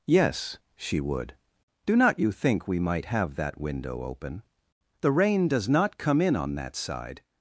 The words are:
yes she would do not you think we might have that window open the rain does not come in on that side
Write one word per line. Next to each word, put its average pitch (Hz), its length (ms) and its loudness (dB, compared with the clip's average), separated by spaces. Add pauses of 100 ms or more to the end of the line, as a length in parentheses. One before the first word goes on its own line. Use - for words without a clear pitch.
yes 147 520 2 (180)
she - 260 -4
would 67 340 -4 (500)
do 214 120 2
not 247 220 4
you 107 120 2
think 117 360 0
we 90 120 0
might 87 280 -2
have 95 280 -2
that 73 240 -6
window 65 440 -6
open 69 400 -10 (580)
the 143 100 2
rain 185 380 2
does 117 200 0
not 170 280 2
come 147 240 2
in 175 140 2
on 71 200 -2
that 67 200 -6
side 62 460 -10 (200)